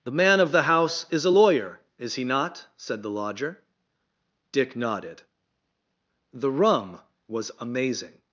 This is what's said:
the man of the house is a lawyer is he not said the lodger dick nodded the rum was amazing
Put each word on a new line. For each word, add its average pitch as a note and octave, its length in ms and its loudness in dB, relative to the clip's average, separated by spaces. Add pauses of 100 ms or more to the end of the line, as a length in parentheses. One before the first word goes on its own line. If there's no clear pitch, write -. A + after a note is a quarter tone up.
the B2 80 -8
man F#3 280 4
of E3+ 120 4
the D#3+ 120 4
house E3 480 2
is D#3+ 140 -2
a F#3 60 4
lawyer E3 500 4 (180)
is A#2+ 160 -8
he C3 100 -6
not C#3 420 -4 (120)
said A2 240 -8
the G#2+ 80 -8
lodger G#2 500 -6 (920)
dick C3 240 0
nodded G#2+ 500 -6 (1080)
the C3+ 180 -2
rum C3+ 500 0 (260)
was A2 320 -6
amazing A#2+ 640 -4 (120)